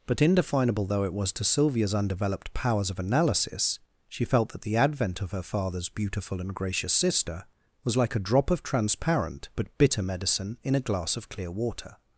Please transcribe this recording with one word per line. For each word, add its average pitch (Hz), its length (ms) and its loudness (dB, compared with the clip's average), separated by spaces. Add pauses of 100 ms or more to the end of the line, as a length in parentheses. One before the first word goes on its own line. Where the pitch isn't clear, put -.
But, - 160 2
indefinable 135 640 4
though 101 200 2
it 90 80 -2
was 98 200 -2
to - 100 -6
Sylvia's 117 520 2
undeveloped 98 580 -2
powers 104 360 0
of 92 100 -6
analysis, 113 800 0 (280)
she - 180 -4
felt 113 240 4
that - 140 -12
the 107 140 0
advent 127 440 0
of 92 100 -4
her 92 120 -4
father's 92 460 -4
beautiful 98 520 -4
and 92 140 -6
gracious - 380 -4
sister 92 520 0 (380)
was 117 140 0
like 123 180 0
a 101 100 0
drop 127 240 4
of 175 140 0
transparent 107 920 -2
but - 220 -6
bitter 127 260 4
medicine 95 600 -4
in 135 120 0
a 139 60 2
glass 95 340 -2
of - 140 -10
clear 90 220 -8
water. 107 480 -6 (180)